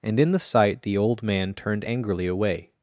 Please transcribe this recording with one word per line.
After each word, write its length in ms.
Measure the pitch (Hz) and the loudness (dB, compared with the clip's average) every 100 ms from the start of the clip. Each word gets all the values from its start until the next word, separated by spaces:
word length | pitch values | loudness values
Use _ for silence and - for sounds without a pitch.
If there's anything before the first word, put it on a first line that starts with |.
And 160 | 107 110 | 0 2
in 120 | 156 | 2
the 80 | 185 | 2
sight 420 | - 117 104 - | 2 4 4 2
the 160 | 104 101 | -2 0
old 240 | 107 117 | 0 0
man 320 | 107 98 95 | 0 0 -2
turned 320 | 95 107 104 | -4 -4 -4
angrily 440 | 107 120 107 90 90 | -4 -4 -4 -2 -2
away. 440 | 92 104 82 - _ | 0 -2 -2 -8 _